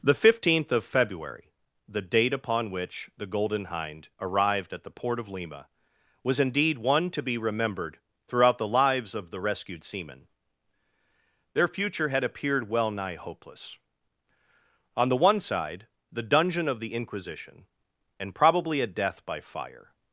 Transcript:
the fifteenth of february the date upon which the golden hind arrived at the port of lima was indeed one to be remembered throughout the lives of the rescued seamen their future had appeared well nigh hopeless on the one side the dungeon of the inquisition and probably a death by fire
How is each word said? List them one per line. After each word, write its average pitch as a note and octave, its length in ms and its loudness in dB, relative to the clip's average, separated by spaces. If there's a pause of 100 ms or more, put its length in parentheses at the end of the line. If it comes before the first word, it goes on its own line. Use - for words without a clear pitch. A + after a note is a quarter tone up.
the C#3+ 120 6
fifteenth E3 560 4
of A#2+ 120 2
february F2 680 -2 (360)
the G#2 140 -4
date A2+ 320 2
upon A#2 380 -2
which F2+ 460 -8
the G#2 100 -8
golden G#2 380 -2
hind D#2+ 440 -8 (100)
arrived G2 540 0
at F2 80 -10
the - 80 -16
port A#2+ 300 -4
of A2 100 -10
lima E2 380 -10 (560)
was B2+ 160 2
indeed C#3+ 400 2
one D3 320 2
to D#3+ 100 -4
be A#2+ 160 -4
remembered G#2+ 640 -2 (280)
throughout B2 300 6
the G#2+ 100 0
lives B2+ 460 2
of G2 160 -6
the F#2+ 100 -8
rescued F#2 440 -4
seamen D2 420 -10 (1300)
their E3+ 140 4
future F#3+ 400 -4
had C3+ 160 0
appeared C3 440 -2
well A2+ 220 2
nigh G2 240 -4
hopeless - 640 -14 (1200)
on B2 120 4
the B2+ 80 4
one G3 220 6
side F2 460 -4 (280)
the A#2 100 -6
dungeon D#3+ 460 2
of A#2+ 100 -4
the A2 140 -8
inquisition G2+ 720 -8 (560)
and G2 120 -6
probably D#3+ 460 2
a B2 80 0
death F#2+ 380 -4
by D#2 160 -8
fire B1+ 540 -14 (180)